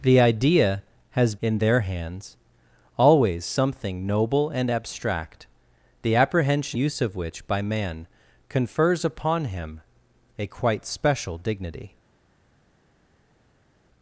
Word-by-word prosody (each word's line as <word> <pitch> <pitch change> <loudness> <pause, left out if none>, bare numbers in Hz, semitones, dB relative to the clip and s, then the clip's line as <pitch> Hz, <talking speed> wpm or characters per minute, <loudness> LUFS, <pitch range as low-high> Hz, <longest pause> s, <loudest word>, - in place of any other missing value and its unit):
The 130 -1 +7
"idea" 115 - +4 0.3
has 120 -6 +2
in 110 -1 0
their 110 +4 +4
hands, 90 -1 -7 0.6
always 120 - +5
something 100 -8 -2
noble 115 +9 +1
and 125 -3 -2
abstract, 115 -2 -5 0.5
the 115 -1 +1
apprehension 145 -1 +2
use 145 +4 -1
of 120 -7 -1
which 85 -3 -8
by 100 0 -1
man 100 -6 -4 0.4
confers 155 +8 +1
upon 160 +1 -1
him 80 -7 -9 0.5
a 105 - -6
quite 110 +1 -2
special 140 - -1
dignity. 95 -3 -7
115 Hz, 105 wpm, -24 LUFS, 95-140 Hz, 0.6 s, The